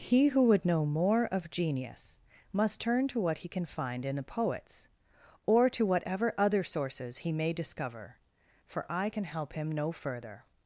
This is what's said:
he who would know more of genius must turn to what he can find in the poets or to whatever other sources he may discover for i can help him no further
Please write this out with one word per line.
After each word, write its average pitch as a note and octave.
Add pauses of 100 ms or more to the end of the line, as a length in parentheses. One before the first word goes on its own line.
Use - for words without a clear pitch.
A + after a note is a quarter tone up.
he C4+
who C4
would A3+
know E3
more F3+
of E3+
genius C3 (340)
must G#3
turn B3
to B3+
what E3+
he -
can F3+
find B2+
in C#3
the C#3
poets - (560)
or A#3+
to A#3
whatever F#3+
other G3+
sources C3
he E3+
may D#3+
discover B2 (480)
for -
i F#3
can G#3+
help D#3
him D#3
no D3+
further A#2 (200)